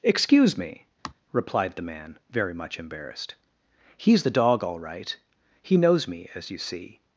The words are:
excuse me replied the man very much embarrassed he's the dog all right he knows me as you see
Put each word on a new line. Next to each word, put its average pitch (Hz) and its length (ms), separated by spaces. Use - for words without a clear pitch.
excuse 254 540
me - 300
replied 101 440
the 85 60
man 80 360
very 101 240
much 82 240
embarrassed 78 580
he's 214 280
the 135 80
dog 117 340
all 87 160
right 82 360
he 185 160
knows 170 300
me 87 260
as - 160
you 90 80
see 95 440